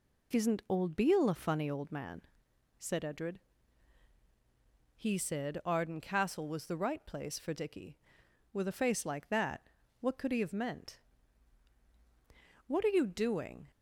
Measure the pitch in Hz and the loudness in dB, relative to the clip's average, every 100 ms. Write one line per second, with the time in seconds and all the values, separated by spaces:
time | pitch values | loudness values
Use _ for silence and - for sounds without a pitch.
0 | _ _ _ 240 220 214 - 185 180 156 | _ _ _ 2 2 0 0 0 0 2
1 | 254 392 254 165 - 156 147 143 143 147 | 4 6 4 2 0 0 0 -2 -4 -8
2 | 101 85 - _ _ _ _ _ - 170 | -8 -10 -16 _ _ _ _ _ -4 -2
3 | 156 147 165 190 _ _ _ _ _ _ | -2 -4 -6 -6 _ _ _ _ _ _
4 | - _ _ _ _ _ _ _ _ _ | -20 _ _ _ _ _ _ _ _ _
5 | 220 190 - 151 143 147 175 165 165 160 | -2 -2 -2 -2 -4 -4 0 0 0 -6
6 | - 196 190 - 151 156 - 170 208 311 | -2 0 0 -2 -4 -6 -4 -2 -2 -2
7 | - 147 139 - - 156 156 - - - | -8 -8 -6 -6 -6 -6 -6 -8 -16 -18
8 | _ - _ _ _ 196 190 - 254 220 | _ -20 _ _ _ -2 -2 2 2 2
9 | 160 143 - 214 165 - - _ _ _ | -2 -4 -2 0 0 -4 -14 _ _ _
10 | 240 262 269 240 185 196 240 - - - | -4 -2 0 0 0 -2 -4 -6 -12 -20
11 | _ _ _ _ _ _ _ _ _ _ | _ _ _ _ _ _ _ _ _ _
12 | _ _ _ - - - - 302 427 392 | _ _ _ -20 -20 -20 0 4 6 6
13 | 226 175 226 190 117 62 147 _ | 4 2 2 2 -2 -10 -18 _